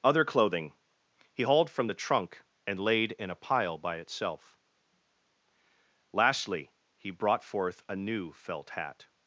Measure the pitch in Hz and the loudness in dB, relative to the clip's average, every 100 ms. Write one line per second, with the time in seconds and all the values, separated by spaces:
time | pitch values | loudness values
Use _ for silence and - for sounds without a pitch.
0 | 131 151 147 127 107 87 78 _ _ _ | 6 4 4 4 4 2 -6 _ _ _
1 | _ _ _ - 123 147 170 - 117 95 | _ _ _ -4 4 4 4 0 -2 -4
2 | - 131 90 - _ _ - 95 104 113 | 0 0 0 -12 _ _ -8 -2 0 2
3 | 110 - 95 87 - 127 92 80 87 82 | 0 -4 -8 -10 -2 0 0 -4 -6 -6
4 | 82 - 98 76 - _ _ _ _ _ | -10 -6 -6 -6 -14 _ _ _ _ _
5 | _ _ _ _ _ _ _ _ _ _ | _ _ _ _ _ _ _ _ _ _
6 | _ 98 120 139 - 87 71 _ _ _ | _ 4 4 4 -4 -6 -6 _ _ _
7 | 98 90 107 107 - 104 92 - - 98 | -12 -2 0 0 0 -2 -2 -4 -10 -6
8 | 101 113 85 - - 80 - - 76 - | -4 -4 -6 -12 -10 -10 -8 -10 -10 -12
9 | - _ | -20 _